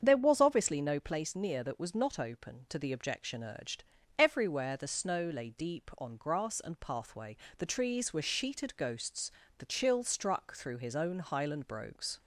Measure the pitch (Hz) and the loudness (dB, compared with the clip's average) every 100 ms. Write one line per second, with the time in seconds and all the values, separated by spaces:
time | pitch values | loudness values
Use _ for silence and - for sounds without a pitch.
0 | 240 269 285 285 285 247 - 147 143 147 | 8 8 8 8 8 8 2 0 2 0
1 | - 156 156 185 202 131 131 - 170 220 | 0 -2 -2 -2 -2 -2 -2 -4 -4 0
2 | 277 - 117 117 - 120 127 156 143 127 | 0 0 -6 -6 -12 -14 -8 -4 -2 -2
3 | - 120 - 120 113 - - - - - | -4 -4 -6 -6 -8 -8 -10 -10 -12 -20
4 | _ - 302 - 208 143 131 135 143 - | _ 4 4 6 0 0 -2 -2 -4 -4
5 | 185 175 170 143 117 113 165 170 - - | -2 0 0 -4 -6 -6 -6 -6 -10 -10
6 | 123 117 147 175 220 - - 170 - 120 | -10 -6 -2 0 0 -4 -6 -8 -4 -4
7 | - 110 110 107 - - - - 247 240 | -6 -12 -12 -12 -18 -8 -4 0 0 0
8 | 240 - - - 262 277 269 - 131 117 | -2 -2 -2 -2 -4 -6 -8 -4 -4 -4
9 | - - - - - - 131 - 254 247 | -6 -6 -8 -10 -20 -18 -6 2 4 4
10 | 240 - 202 185 - - 120 120 123 139 | 2 -2 0 0 -2 -10 -8 -6 -4 0
11 | 170 185 160 143 147 147 131 107 110 - | 0 -2 -2 -2 0 -4 -6 -8 -8 -6
12 | - - | -6 -6